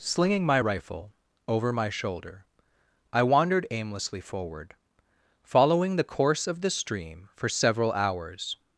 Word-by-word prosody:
Slinging 185 +1 +2
my 135 -2 +5
rifle 105 -3 -3 0.4
over 115 +2 0
my 115 -2 -1
shoulder, 95 -2 -7 0.7
I 120 +1 +4
wandered 165 +8 +4
aimlessly 105 -4 -6
forward, 85 -5 -10 0.7
following 175 +5 +4
the 155 - +2
course 150 +4 +1
of 175 -1 -4
the 195 -1 0
stream 90 - -5
for 120 - -3
several 115 -1 +2
hours. 95 -5 -3
115 Hz, 130 wpm, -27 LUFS, 100-155 Hz, 0.7 s, my